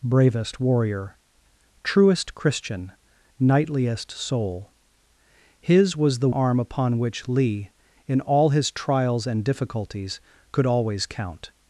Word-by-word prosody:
Bravest 125 -2 +2
warrior! 110 -7 0 0.7
Truest 195 -3 +4
Christian! 110 - -3 0.5
Knightliest 135 -3 +1
soul! 100 -6 -5 0.9
His 180 +1 +5
was 145 -5 +1
the 135 0 +2
arm 125 -1 +1
upon 120 0 -1
which 120 +1 -4
Lee 110 -7 -1 0.4
in 135 -1 +1
all 145 +3 +4
his 145 -1 +2
trials 125 -4 -1
and 110 -4 -2
difficulties 110 -8 -5 0.3
could 140 -3 +2
always 110 -5 0
count. 90 -8 -10
125 Hz, 115 wpm, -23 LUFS, 110-135 Hz, 0.9 s, His